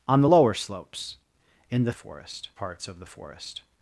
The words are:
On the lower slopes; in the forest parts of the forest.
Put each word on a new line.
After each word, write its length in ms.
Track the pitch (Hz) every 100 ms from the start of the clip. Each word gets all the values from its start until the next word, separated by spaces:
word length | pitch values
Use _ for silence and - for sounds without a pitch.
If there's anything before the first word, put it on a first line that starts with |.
| -
On 140 | 135
the 80 | 143
lower 280 | 175 123
slopes; 600 | - - 95 78 - - - _ _ _ _ _
in 120 | 123
the 100 | 117
forest 560 | - - 76 - - - -
parts 320 | 95 87 -
of 120 | 87
the 60 | 90
forest. 560 | - 82 65 - - _ _